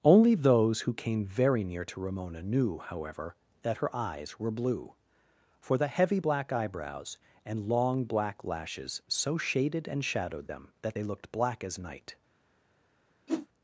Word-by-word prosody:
Only 220 +10 +11
those 115 - +6
who 120 - -1
came 110 -3 -2
very 125 +3 +3
near 90 -1 -5
to 95 - -9
Ramona 90 -3 -6
knew, 110 -2 +1
however, - - -8 0.3
that - - -1
her - - -2
eyes 75 +1 -5
were 110 +1 -1
blue, 120 +2 -2 0.6
for 130 - +1
the 150 - +2
heavy 185 +6 +3
black 150 -6 0
eyebrows 75 - -4 0.3
and 105 -1 -5
long 125 +2 +2
black 105 -2 -2
lashes 80 -1 -5
so 145 +4 +2
shaded 155 +1 0
and 140 -1 -2
shadowed - - -3
them - - -12
that 110 0 -4
they 105 -2 -3
looked 105 -1 -7
black 120 +1 -1
as 95 0 -5
night. 90 -1 -12
115 Hz, 155 wpm, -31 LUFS, 95-135 Hz, 0.6 s, Only